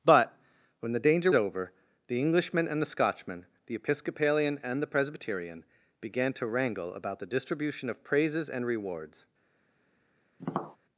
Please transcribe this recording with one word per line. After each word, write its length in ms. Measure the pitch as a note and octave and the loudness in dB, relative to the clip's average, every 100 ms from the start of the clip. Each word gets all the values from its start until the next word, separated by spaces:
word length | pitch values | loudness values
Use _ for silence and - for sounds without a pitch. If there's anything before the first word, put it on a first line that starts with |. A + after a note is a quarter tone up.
But, 300 | E3 C#3+ A#2 - _ _ _ _ | 10 8 8 -4 _ _ _ _
when 140 | A#2 | -4
the 60 | A#2+ | 2
danger 320 | C#3 E3+ F3+ | 4 4 4
over, 380 | C#3 G2+ F#2 F#2 _ _ _ _ | 4 2 -2 -8 _ _ _ _
the 120 | B2 | 0
Englishman 480 | D3 E3+ E3+ E3+ E3 | 2 2 2 -2 0
and 140 | D3+ | -2
the 100 | D3 | -4
Scotchman, 540 | - A2+ - - F2 F2 _ - | 0 0 0 -10 -12 -14 _ -8
the 80 | |
Episcopalian 880 | A2 - C#3+ - - D3 D3+ D3 C#3+ | -6 -2 -2 -4 -2 0 2 0 -2
and 200 | B2 C3 | -4 -4
the 40 | D3 | 0
Presbyterian, 800 | C#3+ C#3 D#3 - F#2+ E2+ E2 - _ _ _ | 0 -2 -4 -6 -6 -6 -12 -18 _ _ _
began 320 | A2+ B2 C3 | -6 -2 -2
to 120 | B2+ A#2+ | -2 -4
wrangle 460 | A#2+ C3 F#2+ F2 | -2 -2 -4 -8
about 240 | G2 G2+ G2 | -8 -8 -8
the 80 | F#2 | -4
distribution 640 | B2+ - D3+ D3+ C#3+ C3 | -4 -4 -4 -4 -4 -8
of 160 | G#2+ | -8
praises 440 | - C#3+ D#3 D#3 C#3 | 0 2 2 -2 -6
and 180 | B2+ A#2+ | -4 -2
rewards. 600 | A#2 G2 E2+ D#2 - - _ _ _ _ _ _ _ _ _ _ _ - - - - _ | -2 -4 -8 -10 -16 -20 _ _ _ _ _ _ _ _ _ _ _ -6 -6 -8 -18 _